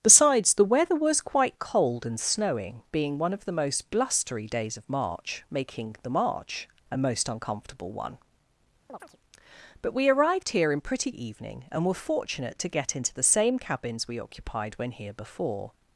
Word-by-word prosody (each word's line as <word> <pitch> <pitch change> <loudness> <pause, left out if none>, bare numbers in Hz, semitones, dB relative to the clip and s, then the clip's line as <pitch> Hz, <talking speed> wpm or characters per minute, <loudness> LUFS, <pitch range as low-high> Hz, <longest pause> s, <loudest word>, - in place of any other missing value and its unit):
Besides, 235 -1 +11
the 205 - +7
weather 320 - +3
was 310 0 +3
quite 265 -3 0
cold 120 -1 0
and 115 -1 -6
snowing, 195 - -1
being 150 -2 -2
one 170 +3 0
of 200 - -9
the 195 - -5
most 145 -6 -2
blustery 150 - 0
days 110 0 -4
of 120 0 -18
March, 135 -11 -5
making 115 -5 -7
the - - -10
march - - -2 0.2
a - - -4
most 130 -5 0
uncomfortable 110 -2 -8
one. - - -9 1.7
But - - -4
we 270 +1 +2
arrived 315 +7 +4
here 170 -9 +2
in 145 0 -1
pretty 260 - -3
evening, 120 - -12
and 160 +3 -2
were 190 - +2
fortunate 315 - -5
to 180 - -2
get 150 -4 -2
into 130 -2 -2
the 130 - -9
same 235 - +6
cabins 120 - -5
we 120 0 -7
occupied 105 -1 -9
when 120 0 -4
here 105 -4 -12
before. 105 +1 -7
145 Hz, 170 wpm, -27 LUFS, -, 1.7 s, Besides